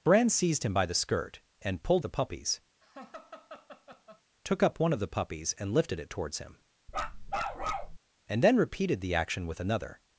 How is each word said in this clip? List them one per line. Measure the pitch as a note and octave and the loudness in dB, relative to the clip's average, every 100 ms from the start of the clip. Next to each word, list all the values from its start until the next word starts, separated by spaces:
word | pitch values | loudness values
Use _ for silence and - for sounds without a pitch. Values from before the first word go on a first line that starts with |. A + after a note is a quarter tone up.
Bran | D#3 G3+ A#3+ | 6 6 6
seized | - F3+ D3+ | 4 2 2
him | A2+ | 2
by | F#2+ | 2
the | F2 | 2
skirt, | F2 - F#2+ - - _ _ | 0 0 -2 -2 -12 _ _
and | G2+ F#2 | -4 -4
pulled | - F3+ | 2 2
the | - | 2
puppies; | - C3+ D2 - A#2 _ _ _ - A#3 D#4 - D#4+ _ D4 _ C#4 - A#3 - - _ _ | -4 0 0 0 -4 _ _ _ -20 -18 -18 -18 -20 _ -18 _ -20 -20 -20 -20 -20 _ _
took | - G3 | -4 2
up | F#3+ - | 2 4
one | E3 | 0
of | B2+ | 2
the | G2 | -2
puppies | - F2+ D#2 D#2+ - | -2 -4 -6 -8 -6
and | G2+ | 0
lifted | A#2+ D#3+ E2 | 2 2 -4
it | D2 | -6
towards | - D#2 - | -6 -6 -8
him; | B1+ - _ _ - - - - - - C6+ - - - - - _ _ - | -12 -18 _ _ -12 -8 -8 -8 -6 -6 -6 -6 -6 -6 -8 -14 _ _ -4
and | G#2+ | 4
then | F3+ B3 | 4 6
repeated | E3+ - F#3+ A#2 | 2 0 -2 -2
the | F#2 | 0
action | E2+ E2 - E2+ | 0 0 -4 -6
with | D#2+ | -4
another. | F2+ A2 C2+ - _ | -2 -2 -4 -14 _